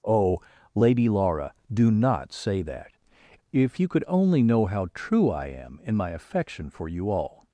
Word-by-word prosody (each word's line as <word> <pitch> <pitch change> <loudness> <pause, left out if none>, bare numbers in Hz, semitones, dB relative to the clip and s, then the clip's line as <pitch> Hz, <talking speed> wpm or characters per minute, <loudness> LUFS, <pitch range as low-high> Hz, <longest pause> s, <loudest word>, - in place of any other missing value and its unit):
"Oh, 100 -5 +2 0.3
Lady 120 +2 +5
Laura, 95 -7 0 0.2
do 115 0 +5
not 125 +5 +1
say 95 -3 -3
that. 80 - -11 0.6
If 130 +1 +1
you 185 - +2
could 160 -3 0
only 180 -7 +4
know 115 -1 +4
how 95 -2 -3
true 220 -3 +2
I 70 -1 -5
am 65 +1 -15
in 110 - -2
my 90 -5 -2
affection 80 -2 -6
for 80 - -10
you 90 +5 -5
all." 95 - -4
105 Hz, 175 wpm, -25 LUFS, 90-125 Hz, 0.6 s, Lady